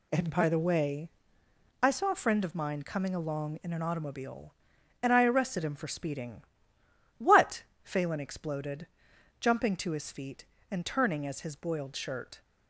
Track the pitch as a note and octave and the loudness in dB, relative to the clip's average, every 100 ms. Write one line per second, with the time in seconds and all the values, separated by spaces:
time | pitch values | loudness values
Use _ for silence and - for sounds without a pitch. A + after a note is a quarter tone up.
0 | _ D3 E3+ E3+ E3 D#3+ E3+ E3+ D3 C#3+ | _ -2 0 2 2 2 2 2 0 -4
1 | E3 _ _ _ _ _ _ _ C4 C4 | -10 _ _ _ _ _ _ _ 2 2
2 | G4 F#4+ A#3+ G#3+ F#3 E3+ D3 D3 C#3+ G3+ | -2 0 0 0 0 -2 -4 -4 -4 -2
3 | F#3+ F#3 D#3 D3+ D3+ D3+ E3+ E3 E3 E3 | -2 -2 -4 -4 -4 -6 -6 -4 -2 -4
4 | D3+ C#3 C3 C3 D3 _ _ _ _ _ | -6 -8 -10 -12 -16 _ _ _ _ _
5 | B3 B3 A#3+ C4 B3 - D#3 D3 D3+ - | 4 6 6 4 0 -4 -4 -4 -8 -6
6 | E3 C3+ B2 F#2+ - _ _ _ _ _ | -6 -6 -8 -12 -20 _ _ _ _ _
7 | _ _ B3 G4+ - - - _ - F#3+ | _ _ 8 10 8 -4 -16 _ -4 0
8 | F3 D#3 C#3 - D#3 C#3 C#3+ C#3+ E3 _ | 0 -2 -6 -8 -6 -4 -4 -8 -12 _
9 | _ _ _ _ A#3 A#3 A3 F#3 F#3 D#3 | _ _ _ _ 0 2 2 0 -2 -4
10 | - - C3+ - - _ _ F#3 - - | -6 -10 -10 -12 -20 _ _ -6 -2 0
11 | A#3+ D3+ C#3+ C3+ E3 C#3+ E3+ D#3 C3+ C#3 | 0 0 -4 -6 -8 -6 -4 -4 -4 -8
12 | - B2+ - - _ _ | -6 -6 -8 -18 _ _